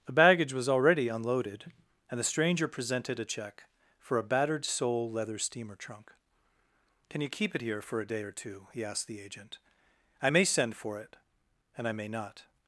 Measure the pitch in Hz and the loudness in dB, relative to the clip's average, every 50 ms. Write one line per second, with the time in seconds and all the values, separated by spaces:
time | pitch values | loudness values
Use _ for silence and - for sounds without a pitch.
0 | _ - 131 151 160 180 185 165 160 135 131 131 120 135 135 131 131 156 180 156 | _ 2 6 8 10 10 10 8 2 -2 -2 -2 2 2 4 6 6 6 6 6
1 | 123 117 113 113 113 120 127 127 120 104 98 107 - 170 - - _ _ _ _ | 2 0 -2 -2 -2 0 0 0 0 -4 -8 -12 -16 -20 -20 -20 _ _ _ _
2 | _ - 127 120 113 - - 156 156 170 180 165 165 147 - - 123 117 127 123 | _ -8 -6 -2 -2 -2 0 2 2 2 2 2 0 -2 -2 -6 -4 -2 -2 -2
3 | 120 - 127 117 113 - - 117 107 104 - - - _ _ _ _ _ _ _ | -2 -4 -6 -6 -4 -6 -6 -8 -8 -10 -14 -18 -20 _ _ _ _ _ _ _
4 | - - 127 117 110 104 127 131 143 151 156 151 156 - - - 135 123 120 117 | -4 0 0 0 2 2 2 2 2 2 0 -4 -2 -4 -2 0 0 0 0 0
5 | 117 113 110 113 110 110 110 104 - - - 120 117 104 101 - - - 113 107 | -2 -2 -4 -4 -4 -4 -4 -4 -4 -4 -4 -8 -12 -12 -12 -14 -14 -14 -14 -16
6 | 107 - - _ _ _ _ _ _ _ _ _ _ _ _ _ _ _ _ _ | -18 -20 -20 _ _ _ _ _ _ _ _ _ _ _ _ _ _ _ _ _
7 | _ _ - 151 147 139 - - 214 202 - 147 120 113 107 104 - - 120 113 | _ _ -4 -4 -4 -4 -2 -2 -2 -2 -2 -4 -4 -2 -4 -4 -6 -4 -4 -4
8 | 104 - 113 110 104 101 - - - 117 98 98 98 - - 127 110 104 101 - | -2 -2 -4 -6 -6 -8 -10 -12 -12 -12 -12 -14 -16 -12 -8 -8 -8 -6 -6 -6
9 | - - 110 104 98 101 - 113 101 110 - - _ _ _ _ _ _ _ _ | -6 -8 -10 -12 -12 -14 -16 -16 -16 -18 -18 -20 _ _ _ _ _ _ _ _
10 | _ _ _ _ - 135 147 175 196 - - 160 127 113 110 - - 107 104 104 | _ _ _ _ 2 4 6 6 4 6 4 2 2 0 -2 -6 -8 -8 -6 -8
11 | 107 - - - _ _ _ _ _ _ _ _ _ _ _ - 120 117 110 107 | -10 -14 -20 -20 _ _ _ _ _ _ _ _ _ _ _ -6 -4 -4 -4 -4
12 | 104 107 110 113 104 101 - - - _ _ _ _ | -6 -6 -6 -6 -8 -8 -12 -18 -20 _ _ _ _